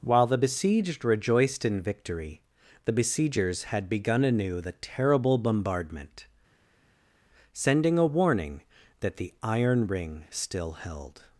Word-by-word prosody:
While 120 0 +6
the 130 +2 +1
besieged 160 - +1
rejoiced 120 +4 +2
in 105 -4 0
victory 85 -6 -8 0.4
the - - +1
besiegers 120 - 0
had 105 -3 -4
begun 115 +5 +1
anew 105 -9 0
the 90 +1 -8
terrible 130 +5 +2
bombardment, 95 - -3 1.3
sending 155 +5 +3
a 165 - +6
warning 155 - +1 0.4
that - - -4
the 90 - -9
iron 120 0 +1
ring 80 -5 -6
still 85 -4 -5
held. 75 -2 -14
115 Hz, 120 wpm, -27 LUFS, 90-130 Hz, 1.3 s, While